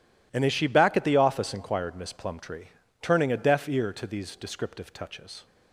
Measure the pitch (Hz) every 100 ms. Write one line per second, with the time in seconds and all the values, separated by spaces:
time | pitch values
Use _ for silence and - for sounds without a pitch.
0 | _ _ _ 127 135 - 151 147 185 175
1 | 156 143 135 - 101 101 - 98 87 90
2 | 87 - 98 82 - 82 92 _ _ _
3 | - 170 139 117 143 143 151 131 107 -
4 | 107 104 92 - - - 113 - 85 -
5 | 90 - - - _ _ _